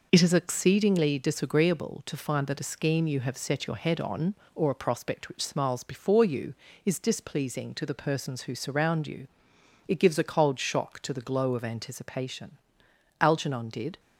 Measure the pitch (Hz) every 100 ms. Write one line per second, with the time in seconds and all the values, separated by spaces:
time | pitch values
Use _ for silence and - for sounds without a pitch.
0 | _ 180 175 175 - - 180 202 208 185
1 | 147 143 156 - 143 147 170 156 - -
2 | - 147 - 147 139 139 143 - 160 160
3 | 160 143 123 123 - 143 - - 160 165
4 | - 101 165 208 - - 156 131 - 120
5 | - - - - - 151 135 123 - 135
6 | - 214 220 120 - - - - - 165
7 | - - - 151 135 127 117 - 147 135
8 | - 139 - 127 - 123 - 139 160 165
9 | 143 - 139 _ _ _ _ _ - 185
10 | 185 156 156 - 151 131 - 143 - -
11 | - 131 120 131 131 120 117 113 - -
12 | - - 131 - - 147 _ _ _ _
13 | _ _ 156 160 156 127 113 113 127 -
14 | _